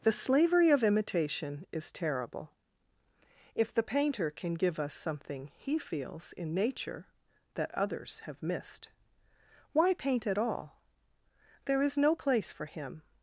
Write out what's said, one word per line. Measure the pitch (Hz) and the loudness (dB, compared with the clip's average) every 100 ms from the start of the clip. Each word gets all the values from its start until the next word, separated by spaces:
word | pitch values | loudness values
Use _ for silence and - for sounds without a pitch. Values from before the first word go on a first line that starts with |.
The | 220 | 0
slavery | 214 - 269 330 349 339 | 0 2 4 6 6 6
of | 285 | 6
imitation | 220 208 214 175 151 - 143 147 - | 4 4 2 0 0 -4 -6 -8 -6
is | 160 - | -6 -6
terrible. | - 160 131 120 - 151 _ _ _ _ _ _ _ _ _ - | -4 -2 0 -2 -8 -10 _ _ _ _ _ _ _ _ _ -8
If | - 220 | -2 0
the | - | 0
painter | 220 269 294 - 156 | 0 0 2 0 -2
can | - 175 | -2 -4
give | 165 185 165 | 2 0 2
us | 143 | -4
something | - 170 147 - 135 143 | -4 -6 -6 -6 -8 -8
he | _ - 302 | _ -4 -4
feels | - 151 131 165 - | -2 -6 -4 -10 -12
in | - 160 | -6 -2
Nature | 170 233 262 - - - _ _ _ _ | 0 0 -2 -8 -8 -14 _ _ _ _
that | - 156 | -6 -4
others | - 202 180 - - | -2 -2 -4 -8 -10
have | - 143 | -10 -6
missed, | 160 170 - - - _ _ _ _ _ _ _ _ | -4 -4 -8 -16 -18 _ _ _ _ _ _ _ _
why | 294 359 | 2 4
paint | 359 277 254 | 2 0 0
at | 214 202 | 2 0
all? | 233 165 147 _ _ _ _ _ _ _ _ _ | 0 -2 -6 _ _ _ _ _ _ _ _ _
There | - 269 | 0 2
is | 285 285 | 2 4
no | 285 | 4
place | 320 - 240 - | 4 2 2 0
for | - 151 | -8 -8
him. | 165 135 156 _ _ | -6 -8 -10 _ _